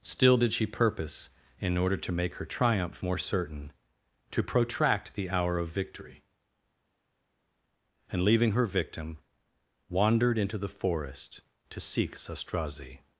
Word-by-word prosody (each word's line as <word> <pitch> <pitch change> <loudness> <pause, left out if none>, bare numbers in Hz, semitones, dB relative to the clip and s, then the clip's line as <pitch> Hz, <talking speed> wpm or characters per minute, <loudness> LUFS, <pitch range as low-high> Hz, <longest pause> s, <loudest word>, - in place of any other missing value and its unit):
Still 125 -1 +6
did 120 -2 +3
she 115 -1 +2
purpose, 110 -7 -1 0.3
in 90 -1 0
order 95 +2 +2
to - - -4
make 90 0 -2
her - - -6
triumph 100 -8 0
more 90 0 -1
certain, 75 -6 -2 0.6
to - - +1
protract - - +1
the 95 -3 -4
hour 90 -2 +1
of 85 -1 -2
victory; 95 +3 -7 1.9
and, 90 - -1
leaving 115 +2 +5
her 125 +2 +3
victim, 80 -5 -4 0.7
wandered 115 +5 +3
into 105 0 0
the 100 0 -4
forest 70 -7 -4 0.3
to - - -9
seek - - 0
Zastrozzi. 70 -5 -5
90 Hz, 130 wpm, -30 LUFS, 85-110 Hz, 1.9 s, Still